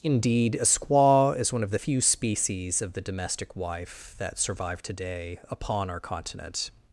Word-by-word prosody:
Indeed, 120 -6 +2
a - - -4
squaw 140 -1 +6
is 120 0 0
one 120 -3 -1
of 105 - -4
the 105 - -1
few 135 +4 -1
species 100 -8 +2
of 100 -6 -7
the 95 - -7
domestic 95 -2 -6
wife 85 +1 -9
that - - -8
survive 90 -1 -3
today 90 -3 -9
upon 100 -3 -5
our 85 - -8
continent. - - -7
105 Hz, 165 wpm, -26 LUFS, 90-120 Hz, -, squaw